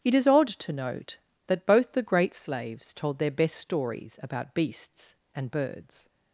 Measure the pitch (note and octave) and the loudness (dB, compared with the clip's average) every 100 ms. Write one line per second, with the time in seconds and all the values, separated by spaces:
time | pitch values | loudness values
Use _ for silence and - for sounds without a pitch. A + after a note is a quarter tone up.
0 | B3 C4+ C4 C#4 C4+ - - C#3+ B2+ - | 4 4 6 6 4 -2 -8 -6 -6 -8
1 | - - _ _ - F#3 - G#3+ B3 - | -12 -20 _ _ -4 -2 6 4 4 -4
2 | A3+ F3+ F3+ - - B2+ A#2+ A2+ - - | 0 2 2 -2 -8 -6 -6 -12 -14 -6
3 | D3+ C#3 D3+ C3 D#3+ - - E3+ B2 - | -4 -2 -2 0 0 0 -4 -2 -2 -6
4 | A2 - C3 B2+ A#2+ - D3+ - - - | -12 -14 -8 -8 -4 -2 -2 -4 -16 -18
5 | - _ _ - C3 D3+ C3 - D#2+ - | -20 _ _ -10 -6 -4 -4 -8 -18 -20
6 | - _ _ | -20 _ _